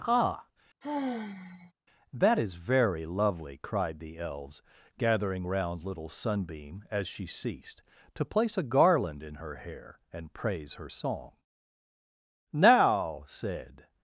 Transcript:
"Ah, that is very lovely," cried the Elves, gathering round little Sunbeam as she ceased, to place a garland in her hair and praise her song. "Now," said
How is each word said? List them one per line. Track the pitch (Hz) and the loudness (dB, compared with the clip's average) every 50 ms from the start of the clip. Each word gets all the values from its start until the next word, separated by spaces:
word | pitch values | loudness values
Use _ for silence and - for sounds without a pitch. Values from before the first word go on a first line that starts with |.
| - | 2
"Ah, | 226 240 247 180 101 87 - - _ _ _ _ _ _ _ - 285 294 285 269 254 240 226 214 208 196 190 185 180 180 180 180 180 _ _ _ _ _ _ _ _ | 4 4 4 4 2 0 -4 -12 _ _ _ _ _ _ _ -8 -4 -2 -2 -2 -2 -2 -4 -6 -8 -10 -12 -14 -16 -18 -20 -20 -20 _ _ _ _ _ _ _ _
that | - 117 170 214 240 180 | -2 2 4 4 4 4
is | 120 98 85 | 0 -2 -4
very | 85 85 98 131 131 123 104 87 80 80 | -6 0 2 4 6 6 4 2 0 -4
lovely," | 80 90 98 104 104 92 82 78 71 69 | -2 0 4 4 4 2 0 -8 -10 -10
cried | 69 - - - 101 92 80 80 76 | -12 -10 -4 -2 0 0 -2 -4 -6
the | 80 78 82 82 | -10 -10 -8 -6
Elves, | 85 80 71 71 71 73 76 - _ _ _ - _ _ _ - | -6 -4 -4 -6 -8 -12 -14 -20 _ _ _ -20 _ _ _ 0
gathering | 117 113 113 101 107 98 95 92 87 | 2 2 2 2 2 0 0 -2 -2
round | 90 95 98 90 87 87 85 | 0 0 0 0 -2 -4 -4
little | 78 95 95 85 80 80 | -4 -6 -6 -6 -8 -10
Sunbeam | - - - 117 104 101 92 82 82 76 73 73 78 104 104 - | -12 -6 -2 0 0 0 0 -2 -6 -10 -10 -10 -12 -12 -10 -4
as | 107 104 98 - | -4 -4 -4 -4
she | - - 95 | -6 -8 -8
ceased, | 85 - - - 123 90 - - - - - _ _ _ - - - | -8 -8 -6 -6 -6 -6 -6 -12 -18 -20 -20 _ _ _ -20 -20 -20
to | _ - | _ -6
place | 143 - - 208 240 220 - 208 | -6 0 0 0 0 2 -2 -4
a | 151 117 | -4 2
garland | 127 135 156 185 175 139 101 80 76 73 | 4 6 6 8 6 4 2 -2 -4 -8
in | 76 76 76 | -10 -10 -10
her | 71 80 78 71 | -10 -8 -10 -10
hair | 69 - 85 80 65 58 58 - _ _ _ | -10 -10 -12 -12 -12 -14 -18 -20 _ _ _
and | - 85 85 - _ | -12 -10 -10 -12 _
praise | - - 113 98 82 76 73 - | -4 -2 -2 -2 -2 -6 -10 -10
her | - 85 69 | -12 -12 -12
song. | - - - 139 110 76 64 62 _ _ _ _ _ _ _ _ _ _ _ _ _ _ _ _ _ _ _ _ _ _ _ _ | -10 -6 -4 -4 -4 -6 -8 -14 _ _ _ _ _ _ _ _ _ _ _ _ _ _ _ _ _ _ _ _ _ _ _ _
"Now," | - 147 165 220 254 233 180 131 110 101 90 80 76 71 69 | 2 8 8 8 10 10 8 6 4 2 0 -2 -6 -8 -12
said | - - - - 104 90 76 65 - 71 71 - _ _ _ | -14 -10 -6 -4 -2 -2 -4 -6 -10 -16 -20 -20 _ _ _